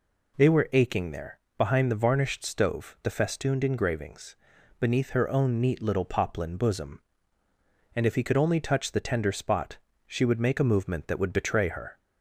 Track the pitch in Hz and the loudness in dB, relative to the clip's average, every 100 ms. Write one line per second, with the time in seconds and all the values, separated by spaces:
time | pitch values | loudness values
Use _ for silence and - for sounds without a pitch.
0 | _ _ _ - 147 160 - 135 123 101 | _ _ _ 4 6 6 2 2 2 0
1 | 87 73 73 - _ - 107 131 131 107 | -4 -8 -12 -16 _ -4 0 2 2 2
2 | 117 135 135 - - - 98 69 - - | 2 2 0 -4 -10 0 0 0 -12 -8
3 | - - 107 - 135 135 135 127 95 80 | -6 -2 -4 -2 -2 0 0 0 0 -2
4 | 73 - - - _ _ _ _ 120 123 | -8 -16 -20 -20 _ _ _ _ 0 0
5 | 131 131 117 135 131 117 127 120 107 95 | 0 0 0 2 2 2 0 0 -2 -2
6 | 90 - 90 - 82 90 120 90 71 71 | -2 -2 -2 -4 -8 -2 -2 -2 -8 -14
7 | _ _ _ _ _ _ _ _ _ 120 | _ _ _ _ _ _ _ _ _ 0
8 | 117 127 120 131 156 165 - 135 - 135 | 0 0 0 2 2 0 0 -2 0 -4
9 | - 120 101 - - 98 - - _ _ | -2 -2 0 -2 -2 -2 -2 -14 _ _
10 | _ - 123 113 120 135 131 104 92 82 | _ -2 0 2 0 2 2 2 0 -6
11 | - 82 95 95 - 110 92 - 62 - | -4 -4 -2 -2 0 0 0 -4 -14 -18
12 | _ _ | _ _